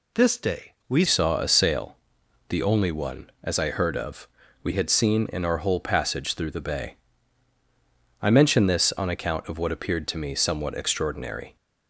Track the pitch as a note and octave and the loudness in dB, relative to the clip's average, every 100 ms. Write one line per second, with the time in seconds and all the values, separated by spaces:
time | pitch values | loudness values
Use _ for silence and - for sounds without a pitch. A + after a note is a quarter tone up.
0 | _ - A#3+ - G#2 E2+ - _ _ C3+ | _ 2 2 4 -2 -4 -10 _ _ 2
1 | F3+ - E2 D#2 D#2+ - F2+ C#2 G#1 - | 2 2 2 2 2 4 4 0 -4 -16
2 | _ _ _ _ _ F2 F#2+ A2 F#2+ D2+ | _ _ _ _ _ -2 2 2 2 -2
3 | C#2 C2 - _ - F2 D#2 - E2+ B1+ | -6 -8 -16 _ -4 -2 -2 0 0 0
4 | A1+ - - _ - _ F2 F2 D3 - | -6 -10 -20 _ -20 _ -4 -2 0 2
5 | A2 A2 A2 F#2 F2 E2 F#2 F2+ - F2 | 2 2 0 -2 -2 0 0 -2 0 0
6 | D2 C#2 C2+ - D#2+ D#2 D2 C#2+ A#1 - | 0 -4 -6 -4 -4 -4 -6 -6 -8 -14
7 | _ _ _ _ _ _ _ _ _ _ | _ _ _ _ _ _ _ _ _ _
8 | _ _ G#2 A#2+ D3 B2+ F#2+ F2 - - | _ _ 4 6 6 4 4 2 0 0
9 | F#2 F2 E2+ D#2+ - E2 E2 D#2+ - E2+ | -4 -2 -4 -4 -6 -4 -4 -4 -2 -4
10 | D2+ D#2+ D2 C#2 - D#2 D2 - - - | -4 -6 -6 -2 -2 -2 -4 -4 -4 -2
11 | D#2 C2 B1 A1 - _ _ _ | -4 -4 -8 -10 -12 _ _ _